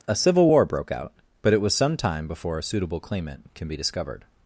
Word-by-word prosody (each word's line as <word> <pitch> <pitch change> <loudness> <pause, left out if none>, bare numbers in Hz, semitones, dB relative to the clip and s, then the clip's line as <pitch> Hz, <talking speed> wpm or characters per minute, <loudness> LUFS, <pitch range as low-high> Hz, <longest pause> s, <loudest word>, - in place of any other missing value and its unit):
A 110 - 0
civil 180 - +5
war 155 -1 +7
broke - - -6
out, - - -7 0.3
but 105 0 +4
it 110 - +3
was 105 -1 +2
some 145 +4 +2
time 80 - -3
before 80 0 -6
a - - -8
suitable 90 -6 -4
claimant 80 -9 -9
can 80 - -11
be 80 -1 -8
discovered. 80 - -5
95 Hz, 230 wpm, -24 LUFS, 80-110 Hz, 0.3 s, war